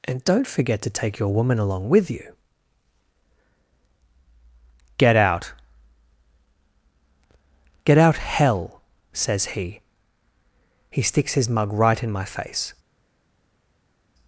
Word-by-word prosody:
And 130 0 -6
don't 220 - +2
forget 120 - -2
to - - -3
take 110 -2 -5
your 105 -3 -1
woman 115 +4 +1
along 95 -2 -3
with 195 -2 +5
you. - - -10 2.6
Get 115 -1 +6
out!' 95 -6 +2 2.3
"'Get 150 - +6
out, 160 -2 +7
hell!' 125 - -1 0.3
says 100 0 -1
he. 95 -1 -8 1.1
He - - -2
sticks - - 0
his 130 -4 +1
mug 110 -3 -1
right 110 +2 +2
in 115 - -4
my 95 -2 -5
face. 100 - -6
110 Hz, 105 wpm, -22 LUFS, 100-130 Hz, 2.6 s, out